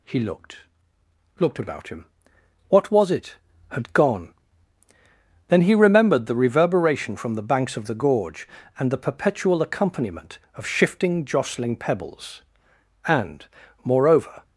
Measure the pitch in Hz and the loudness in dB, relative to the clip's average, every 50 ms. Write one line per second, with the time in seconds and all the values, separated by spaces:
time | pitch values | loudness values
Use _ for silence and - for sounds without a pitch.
0 | _ - - 131 113 104 80 - - _ - - _ _ _ _ _ _ _ _ | _ -4 -4 -4 -2 -4 -6 -10 -16 _ -20 -20 _ _ _ _ _ _ _ _
1 | _ _ _ _ _ _ _ - 180 151 - - 113 90 76 76 - - 87 80 | _ _ _ _ _ _ _ -2 -2 -2 -2 -6 -10 -10 -12 -14 -14 -16 -16 -16
2 | 80 _ _ _ _ _ _ _ _ _ _ _ _ _ - 98 - - 208 208 | -18 _ _ _ _ _ _ _ _ _ _ _ _ _ 2 2 2 4 2 2
3 | 208 175 180 - - - - _ _ _ _ _ _ _ - 123 117 - _ - | 2 2 -2 -4 -4 -12 -20 _ _ _ _ _ _ _ -8 -8 -8 -2 _ 2
4 | 151 135 113 92 82 - _ _ _ _ _ _ _ _ _ _ _ _ _ _ | 2 2 2 -2 -8 -14 _ _ _ _ _ _ _ _ _ _ _ _ _ _
5 | _ _ _ _ _ _ _ _ _ _ 175 180 170 190 220 208 214 202 202 214 | _ _ _ _ _ _ _ _ _ _ 2 4 4 4 6 6 6 6 6 6
6 | 226 214 160 127 113 110 120 120 127 123 117 151 170 175 185 180 165 160 147 - | 6 6 2 2 0 -2 0 2 2 2 4 2 2 4 2 2 2 2 0 0
7 | - - 101 - - 120 110 110 104 113 139 131 131 - - 123 107 110 113 110 | -4 -10 -10 -8 -6 -6 -6 -6 -2 -2 0 0 0 -2 -6 -10 -8 -8 -6 -2
8 | 139 143 131 113 92 80 76 - - _ - - - - _ - 139 127 135 131 | 0 2 2 0 -2 -6 -10 -14 -20 _ -20 -20 -20 -20 _ -4 -4 -2 -2 -2
9 | - 151 135 - - 208 196 - - 190 180 160 156 156 - - 208 180 - - | -4 -8 -6 -2 -4 -4 -4 -2 0 0 0 0 -2 -4 -2 -4 -4 -2 -2 -4
10 | 127 98 82 80 - - - - _ _ _ - 117 - - - 185 - - _ | -6 -6 -6 -12 -16 -18 -20 -20 _ _ _ -14 -12 -8 0 0 0 0 2 _
11 | - 180 175 175 147 131 - 139 131 - - - 120 120 117 - - - 131 98 | -2 -2 -2 -2 -4 -2 -2 -2 -2 -2 -6 -6 -4 -4 -4 -4 -4 -4 -4 -4
12 | 85 73 - - - - - - _ _ _ _ _ _ _ _ _ _ _ _ | -6 -14 -14 -16 -18 -18 -18 -20 _ _ _ _ _ _ _ _ _ _ _ _
13 | _ - 165 131 101 80 73 69 - _ _ - - _ _ _ _ 120 127 131 | _ 0 0 0 0 -4 -12 -18 -20 _ _ -20 -20 _ _ _ _ 0 2 2
14 | 135 156 165 139 - - - - _ _ _ | 4 4 4 4 2 -4 -20 -20 _ _ _